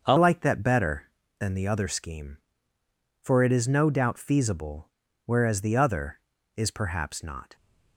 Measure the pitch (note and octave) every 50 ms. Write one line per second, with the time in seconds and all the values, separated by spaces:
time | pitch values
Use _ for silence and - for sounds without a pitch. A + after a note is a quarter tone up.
0 | _ - B2+ D#3 F3 F3 E3 - - D3 A2 - G#2 B2 B2+ B2 G2 D#2 D2 D2
1 | - _ _ _ _ _ _ _ G#2 G2 F#2+ F#2+ F#2+ G2 A2 G#2 G2+ E2+ - -
2 | - E2+ D#2+ D#2 D2 C#2+ C#2+ - _ _ _ _ _ _ _ _ _ _ _ _
3 | _ _ _ _ _ - C3 B2+ B2+ B2 B2+ B2 A2+ B2+ C3+ C#3+ D#3 D#3 C3+ C3+
4 | B2+ A#2+ - - - - C#3+ C#3+ B2+ G#2+ F#2+ D#2 D#2 D2+ D2 D2+ - _ _ _
5 | _ _ _ _ _ - A#2 A#2+ A#2+ A2+ G#2+ F#2+ G2 G#2+ A2 B2+ D3 C3 G2+ D2+
6 | C#2+ C#2+ - _ _ _ _ _ _ _ _ - A2 - _ - - E2 F2 F2
7 | D2+ - - - - D#2+ C#2 C2 - _ - _ _ _ _ _ _ _ _